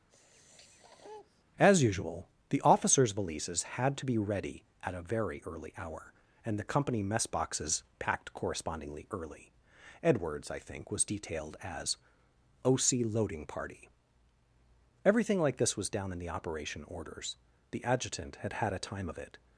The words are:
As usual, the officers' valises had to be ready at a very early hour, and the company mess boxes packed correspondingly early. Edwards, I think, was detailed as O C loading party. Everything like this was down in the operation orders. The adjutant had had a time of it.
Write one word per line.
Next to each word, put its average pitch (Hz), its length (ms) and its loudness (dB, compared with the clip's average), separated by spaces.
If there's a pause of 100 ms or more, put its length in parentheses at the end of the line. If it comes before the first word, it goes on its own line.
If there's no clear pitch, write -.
(1600)
As 185 220 8
usual, 87 460 0 (220)
the 139 120 0
officers' 143 520 6
valises 87 500 -2
had 135 340 0
to - 80 -6
be 127 120 2
ready 95 480 -2 (180)
at 90 100 -4
a 90 80 -6
very 85 440 -2
early 80 320 -10
hour, 82 360 -10 (320)
and 107 140 -2
the 98 60 -6
company 135 360 2
mess 101 260 0
boxes 78 560 -2 (140)
packed - 360 -4
correspondingly 78 760 -6
early. 82 440 -10 (500)
Edwards, 85 480 0
I 71 80 -6
think, - 320 -12
was 104 140 0
detailed 80 580 -6
as 76 320 -4 (720)
O 127 100 8
C 120 300 2
loading 101 400 0
party. - 420 -8 (1200)
Everything 214 340 6
like 147 160 4
this - 220 2
was 101 120 -4
down 98 220 -4
in 87 80 -6
the 87 100 -6
operation 78 540 -6
orders. - 540 -10 (340)
The - 140 -6
adjutant 107 520 0
had 104 160 -4
had 104 200 0
a 92 80 -4
time 98 280 -6
of - 120 -8
it. - 180 -14 (200)